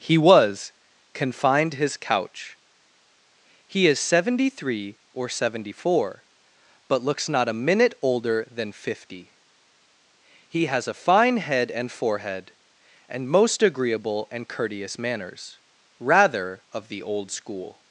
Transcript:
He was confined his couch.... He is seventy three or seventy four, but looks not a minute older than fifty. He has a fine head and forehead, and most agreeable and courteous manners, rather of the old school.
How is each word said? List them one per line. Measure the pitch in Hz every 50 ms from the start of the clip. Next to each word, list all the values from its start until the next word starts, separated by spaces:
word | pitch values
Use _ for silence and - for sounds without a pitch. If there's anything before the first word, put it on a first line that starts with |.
| -
He | - 160
was | 160 151 170 190 160 117 101 101 - - - _ _ _ _ _ _ _ _ _
confined | - 147 131 117 - - 131 135 147 160 160 139
his | 131 147 139 -
couch.... | - - - 113 98 90 - _ - - - - _ _ _ _ _ _ _ _ _ _ _ _ _ _ _ _ _ _ _ _ _ _
He | _ - 190 185
is | 160 139 -
seventy | - - 170 170 175 233 247 247 269 269
three | - - 156 135 117 107 101 101 107 _ _ _ _
or | 131 127 117
seventy | - - 131 117 110 113 104 104
four, | 98 - - 170 180 151 107 95 - - _ _ _ _ _ _ _ _ _ _ _ _ _
but | _ 143 127 120
looks | 139 147 - - -
not | 151 127 120
a | 117 110
minute | 110 123 156 190 214 233 220 - _
older | - 131 127 120 113 117 113 110 113 -
than | 117 117 113 104
fifty. | 101 - - - 110 - - _ 95 92 90 _ _ _ _ _ _ _ _ _ _ _ _ _ _ _ _ _ _ _ _ _ _ _ _ _
He | - 165 165
has | 139 139 123 113
a | 113 104
fine | - - 180 180 208 233 247 247
head | 220 160 143 143 127 123 117
and | - 117 123 120
forehead, | - - 131 113 104 101 101 101 95 95 92 - _ _ _ _ _ _ _ _ _ _ _
and | _ - 127 131 127
most | 156 190 220 233 - -
agreeable | 220 190 143 131 127 117 113 110 107 113 104 104 107 _
and | 123 120 117 -
courteous | - - 120 107 104 101 98 95 -
manners, | - 117 120 120 107 92 90 113 - - - - _ _ _ _ _ _ _ _ _
rather | 120 127 160 190 202 185 123 101 92 92 92 95 _ _ -
of | 113 104
the | 110 104 98 -
old | 101 104 104 101 95
school. | - - _ - 104 95 90 - - _ _ _